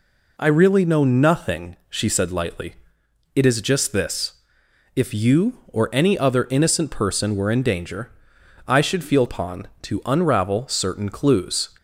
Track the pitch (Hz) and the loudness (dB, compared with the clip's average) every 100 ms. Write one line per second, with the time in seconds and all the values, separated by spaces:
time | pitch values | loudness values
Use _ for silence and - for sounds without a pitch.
0 | _ _ _ - 151 151 190 196 170 156 | _ _ _ -2 2 6 6 4 2 2
1 | 135 123 151 170 - 82 87 87 _ - | 4 4 4 2 -2 -6 -8 -18 _ -4
2 | 107 - 90 90 85 - 85 - - _ | -2 0 -2 -2 -6 -8 -14 -14 -20 _
3 | _ _ _ 139 131 113 98 135 - 101 | _ _ _ 2 2 2 -2 -2 0 -4
4 | 80 - - _ _ _ _ _ _ - | -4 -6 -10 _ _ _ _ _ _ -4
5 | - 107 117 143 220 - - 110 110 131 | -4 0 2 2 2 -4 -8 -4 -2 2
6 | 185 196 135 123 - 131 156 - 156 - | 0 2 0 0 0 0 0 0 -4 -2
7 | 101 - 104 101 101 120 127 90 85 92 | -2 -2 -2 -2 0 0 0 -4 -6 -12
8 | 120 - _ _ _ - - 135 151 185 | -12 -18 _ _ _ -20 0 0 2 -4
9 | - 135 123 - 90 90 95 _ - 101 | 0 2 2 -4 -8 -10 -16 _ -8 -6
10 | - 143 175 110 92 101 135 - 95 - | -2 0 2 0 0 -4 -4 -4 -4 -4
11 | 101 - 143 110 - - - _ | -8 0 2 2 0 -6 -8 _